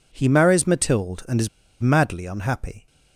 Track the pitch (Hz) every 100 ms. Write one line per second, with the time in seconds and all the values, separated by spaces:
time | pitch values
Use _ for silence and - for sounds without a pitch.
0 | _ - 131 143 170 185 180 170 - 120
1 | 90 90 - 120 110 _ _ _ 120 151
2 | 143 87 90 101 107 123 - - _ _
3 | _